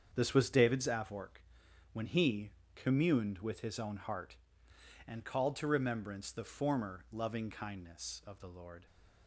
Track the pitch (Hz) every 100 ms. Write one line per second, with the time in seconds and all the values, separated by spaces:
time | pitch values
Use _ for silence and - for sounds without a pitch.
0 | - - 120 139 120 135 120 131 127 117
1 | 107 101 95 - - - - - - 113
2 | 110 175 160 104 104 - - - 127 135
3 | 170 135 104 92 110 104 117 110 107 101
4 | - 98 85 - - - - - - -
5 | - 113 - 135 135 139 147 147 127 113
6 | 101 101 - - 101 - 143 139 101 92
7 | - 113 113 113 110 - 104 98 85 87
8 | - - - 95 92 90 87 85 - -
9 | - _